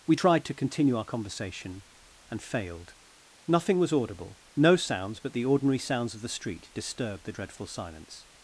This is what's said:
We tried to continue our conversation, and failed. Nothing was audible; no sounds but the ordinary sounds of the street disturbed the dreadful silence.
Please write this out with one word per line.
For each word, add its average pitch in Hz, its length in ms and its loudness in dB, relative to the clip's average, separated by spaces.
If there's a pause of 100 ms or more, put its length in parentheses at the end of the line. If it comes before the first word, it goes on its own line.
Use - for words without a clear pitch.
We 160 100 6
tried 165 340 6
to 147 80 -6
continue 139 420 2
our 110 80 -2
conversation, 98 760 -8 (480)
and 110 120 -8
failed. 87 520 -8 (540)
Nothing 170 300 4
was 165 140 4
audible; 107 480 -2 (160)
no 160 200 8
sounds 101 440 -4
but 131 120 -6
the 120 120 -2
ordinary 135 340 4
sounds 120 360 -2
of 107 80 -12
the 117 60 -8
street - 460 -8
disturbed 107 500 -6
the 110 80 -8
dreadful 101 360 -10
silence. 82 600 -12 (160)